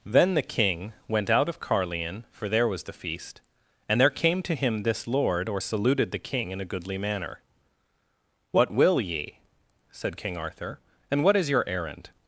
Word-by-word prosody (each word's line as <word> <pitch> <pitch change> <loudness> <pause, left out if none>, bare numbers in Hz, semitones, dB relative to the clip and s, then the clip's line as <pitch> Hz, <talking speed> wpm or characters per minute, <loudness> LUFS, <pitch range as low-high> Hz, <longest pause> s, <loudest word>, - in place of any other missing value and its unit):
Then 135 - +5
the 155 - +3
king 100 -4 0
went 105 -2 0
out - - +5
of - - -5
Carlion, 85 +3 -2
for 105 - -7
there 115 +3 +4
was 95 -6 -4
the - - -10
feast, 85 +1 -8 0.5
and 110 +4 +3
there 135 - +8
came 165 +5 +2
to 170 - -1
him 120 -7 -1
this 115 +1 -1
lord, 115 -8 +1
or 100 -3 -2
saluted 115 +7 +1
the - - -3
king 120 -8 -3
in 95 +1 -5
a - - -5
goodly 95 +1 -6
manner. 100 -2 -4 1.1
What - - +4
will - - +5
ye, 80 -4 -5 0.5
said - - -6
King 95 -4 -5
Arthur, 80 -1 -7 0.3
and 145 +1 +2
what 200 +3 +6
is 185 -7 +2
your 140 - +3
errand? 90 -5 -6
105 Hz, 185 wpm, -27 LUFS, 90-130 Hz, 1.1 s, there